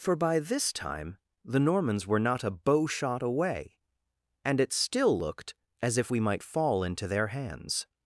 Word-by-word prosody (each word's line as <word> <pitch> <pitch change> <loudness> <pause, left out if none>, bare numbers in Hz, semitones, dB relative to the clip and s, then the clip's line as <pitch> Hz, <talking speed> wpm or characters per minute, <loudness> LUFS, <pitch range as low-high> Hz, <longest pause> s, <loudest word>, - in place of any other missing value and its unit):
for 185 -2 +3
by 165 -1 +2
this 250 - 0
time 75 +5 -7 0.3
the 135 +4 +1
Normans 135 - +2
were 110 +1 +2
not 125 +1 +1
a 105 - 0
bow 140 - +2
shot 125 -5 -2
away, 145 +9 -2 0.7
and 140 0 +1
it 135 - +3
still - - +3
looked - - -7 0.3
as 120 +1 +1
if 125 0 0
we 120 -2 +1
might 105 -2 0
fall 150 -12 0
into 90 -1 -4
their 105 +2 0
hands. 115 - -4
125 Hz, 180 wpm, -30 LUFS, 105-150 Hz, 0.7 s, for